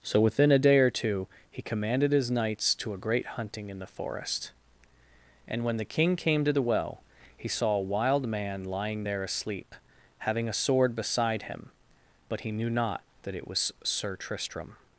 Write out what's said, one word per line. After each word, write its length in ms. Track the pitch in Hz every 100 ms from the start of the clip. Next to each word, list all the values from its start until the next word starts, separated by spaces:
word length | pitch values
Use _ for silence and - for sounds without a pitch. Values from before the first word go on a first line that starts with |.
So 160 | - 107
within 320 | 110 - 147
a 80 | 139
day 180 | 139 139
or 120 | 127
two 380 | - 117 101 95 - _
he 120 | -
commanded 500 | - 110 107 127 143
his 200 | 143 123
knights 420 | 123 110 107 -
to 180 | - 110
a 40 | 95
great 280 | 104 120 -
hunting 340 | - 107 - 104
in 100 | 98
the 80 | 92
forest. 640 | - 95 - - - - _ _ _ _ _ _ - - _ -
And 160 | 117
when 140 | 117 113
the 80 |
king 300 | 107 - 170
came 300 | 180 165 151
to 80 | 147
the 80 | 143
well, 420 | 120 107 80 82 - - -
he 120 | - 113
saw 280 | - 113
a 60 | 104
wild 460 | 95 101 123 143 127
man 380 | 107 101 98
lying 400 | 95 95 104 107
there 200 | 104 101
asleep, 500 | 95 - 110 101 - - _ _ _ _
having 280 | - 110 117
a 60 |
sword 400 | - - 131 127
beside 500 | 113 104 - 113 110
him; 260 | - - - _ _ _ _ _ _
but 140 | 110
he 100 | 113
knew 180 | 107 117
not 320 | 117 117 90 _ _
that 100 | -
it 140 | 92 -
was 240 | 92 - -
Sir 340 | - - 104 92
Tristram. 580 | - 104 - 87 78 - _